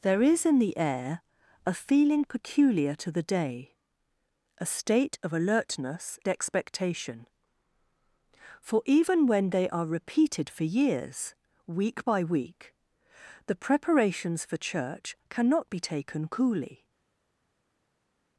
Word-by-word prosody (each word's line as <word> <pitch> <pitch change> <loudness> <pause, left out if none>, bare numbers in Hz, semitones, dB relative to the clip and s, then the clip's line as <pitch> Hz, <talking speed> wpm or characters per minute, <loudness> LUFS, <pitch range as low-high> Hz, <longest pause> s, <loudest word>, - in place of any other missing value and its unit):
There 195 +4 +3
is 330 +4 +5
in 300 -4 +6
the 215 -9 +2
air 145 +1 -2 0.4
a 180 0 -1
feeling 290 +5 +4
peculiar 240 - +2
to 175 +4 -7
the 170 - -1
day, 145 -7 -4 0.8
a - - -7
state 250 +7 +1
of 185 - -6
alertness 165 - -2
expectation; 175 -10 -3 1.3
for 220 0 0
even 325 +2 +5
when 200 -5 +3
they 185 -1 +1
are 170 -1 -2
repeated 170 - 0
for 160 -3 -4
years, 250 - -1 0.3
week 195 +9 -3
by 215 -7 +1
week, 165 -1 -4 0.7
the - - -2
preparations 220 - +1
for 165 - -5
church 140 -1 -6
cannot 255 +6 +2
be 190 - -6
taken 155 -1 -5
coolly. 255 +7 -2
185 Hz, 115 wpm, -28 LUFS, 165-255 Hz, 1.3 s, in